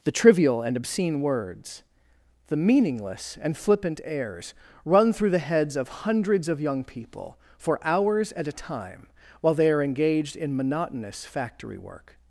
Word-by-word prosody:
The 150 - 0
trivial 155 - +6
and 115 +2 -2
obscene 150 +5 -2
words, 120 - -5 0.6
the 150 - -2
meaningless 150 - +1
and 155 +1 -3
flippant 195 -3 0
airs 145 -4 -7 0.3
run 200 +7 +6
through 205 0 +1
the 180 - +3
heads 155 -2 -1
of 130 -3 -3
hundreds 205 -5 0
of 165 -3 -1
young 140 -3 -2
people 120 -3 -15 0.2
for - - -1
hours 200 +5 +1
at 165 -3 -7
a 150 - -5
time - - -11 0.3
while 160 0 +4
they 160 0 +4
are 150 -2 +3
engaged 150 +2 0
in 145 -4 -4
monotonous 135 -6 -4
factory - - -9
work. - - -19
155 Hz, 155 wpm, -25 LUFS, 135-185 Hz, 0.6 s, trivial